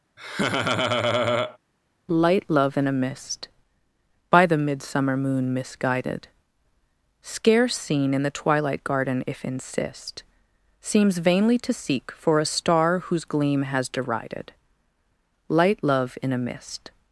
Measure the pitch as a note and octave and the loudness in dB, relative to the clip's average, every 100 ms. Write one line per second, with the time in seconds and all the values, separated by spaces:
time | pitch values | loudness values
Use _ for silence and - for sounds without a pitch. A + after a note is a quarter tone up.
0 | _ _ - - C3+ C3+ B2 A#2+ B2 A#2+ | _ _ -12 -4 -2 0 0 0 0 0
1 | A#2 A#2+ A#2 A#2+ - - _ _ _ _ | 2 2 2 0 -2 -8 _ _ _ _
2 | - E3 E3+ G3 - D3+ C#3 C#3 C#3 C3+ | -2 2 4 2 2 2 2 2 0 0
3 | B2+ C3+ - - - _ _ _ _ _ | -2 -6 -12 -14 -14 _ _ _ _ _
4 | _ _ _ F3 F3+ D#3 D3 C#3 - C#3+ | _ _ _ 4 6 2 0 -4 -4 -2
5 | C3+ C3+ C3+ C3 B2+ B2+ C3 - C3 B2+ | 0 0 -2 -2 -2 -4 -6 -4 -2 -2
6 | - - - _ _ _ _ _ _ _ | -4 -8 -10 _ _ _ _ _ _ _
7 | _ _ - - A3+ A3+ B3 - - D3 | _ _ -14 0 4 4 2 -2 -2 0
8 | C3+ C3+ C#3 - - D3+ D3 C#3+ - C3+ | 2 0 -2 -2 0 2 0 -4 -2 -2
9 | C3+ B2+ - - - C3 - - C#3 - | 0 -2 -4 -8 -8 -8 -6 -6 -6 -8
10 | - - - _ _ _ _ _ - G#3+ | -16 -16 -20 _ _ _ _ _ 0 2
11 | G#3 F3+ F3 F3+ A3 A#3+ - A#3+ - C3+ | 4 2 2 4 4 2 0 -6 -2 -4
12 | - - - D3+ D#3 - - E3 E3 F3+ | -4 -4 0 2 0 -2 2 4 4 0
13 | - E3+ - D3+ C#3+ C#3 C#3 C3+ B2+ - | -2 -4 -2 -2 0 0 0 -2 -4 -6
14 | A#2+ A2+ - - - _ _ _ _ _ | -4 -6 -6 -12 -14 _ _ _ _ _
15 | _ _ _ _ _ D#3 F3+ G#3+ D3 C3+ | _ _ _ _ _ 2 2 2 2 2
16 | B2+ - C3 B2 A#2+ - - - - _ | 0 -4 -4 -2 -4 -8 -14 -16 -16 _
17 | _ | _